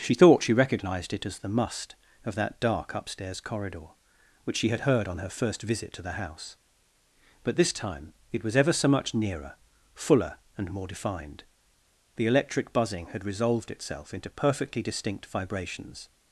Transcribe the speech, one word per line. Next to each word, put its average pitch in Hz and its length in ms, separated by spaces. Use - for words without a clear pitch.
She - 140
thought 170 260
she - 120
recognised 101 600
it 104 140
as 90 100
the 95 120
must - 460
of 110 80
that 104 260
dark 110 360
upstairs 95 440
corridor, 92 500
which 170 120
she 113 120
had 113 120
heard 120 260
on 87 120
her 92 100
first - 320
visit 104 320
to - 80
the 87 120
house. - 440
But 120 120
this 170 160
time 78 420
it 117 120
was 110 120
ever 143 180
so - 140
much 139 260
nearer, 92 440
fuller, 104 420
and 95 140
more 95 160
defined; 80 560
the 113 140
electric 135 440
buzzing 101 360
had 98 160
resolved 113 480
itself - 420
into 98 160
perfectly 139 540
distinct 101 420
vibrations... - 840